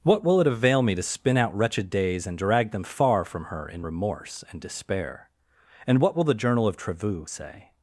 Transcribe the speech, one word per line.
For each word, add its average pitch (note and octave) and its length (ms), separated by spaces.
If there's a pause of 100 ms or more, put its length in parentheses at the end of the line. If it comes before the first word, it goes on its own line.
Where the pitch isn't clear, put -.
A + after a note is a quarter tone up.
What G#3 200
will F3+ 180
it D#3 60
avail B2+ 340
me G#2+ 140
to F2 80
spin - 340
out A2+ 180
wretched G2+ 360
days F#2 360
and F2+ 120
drag G#2+ 340
them F#2+ 120
far A2+ 420
from D#2+ 200
her D#2 220
in F2 160
remorse E2+ 720
and F#2+ 100
despair? F2 720 (560)
And B2+ 140
what F3+ 140
will E3+ 100
the C#3+ 100
Journal A#2+ 320
of F#2+ 100
Trevoux F2 500
say?" D2+ 440 (120)